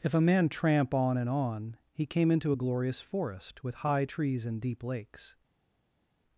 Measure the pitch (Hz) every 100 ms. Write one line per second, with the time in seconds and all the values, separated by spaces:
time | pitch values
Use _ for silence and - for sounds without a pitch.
0 | 147 165 165 190 165 - 165 151 131 135
1 | 131 127 120 143 127 110 110 113 _ -
2 | 151 170 165 165 156 135 127 123 127 127
3 | - 196 139 95 - - 127 - 151 143
4 | 139 - 143 127 117 113 127 117 120 127
5 | 104 - - - _ _ _ _ _ _
6 | _ _ _